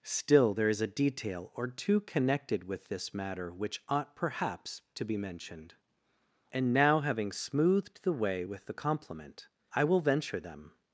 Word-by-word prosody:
Still, 130 -8 +5
there 110 -1 +3
is 110 0 0
a 110 - +1
detail 110 -7 -2
or 120 - -4
two 150 +12 +1
connected 140 - 0
with 95 0 -8
this - - -6
matter 95 -3 -6
which 100 +4 -6
ought 145 0 -2
perhaps - - -4
to - - -4
be 110 0 -2
mentioned. 85 -4 -9 0.8
And 130 -2 +1
now, 145 +3 +7
having 115 -9 -1
smoothed 175 - +1
the 185 -3 +2
way 100 - -1
with 100 +2 -9
the - - -8
compliment, 145 - -5 0.3
I 145 - +4
will 180 +5 +5
venture 145 -2 +1
them. 75 -4 -15
115 Hz, 165 wpm, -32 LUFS, 95-145 Hz, 0.8 s, now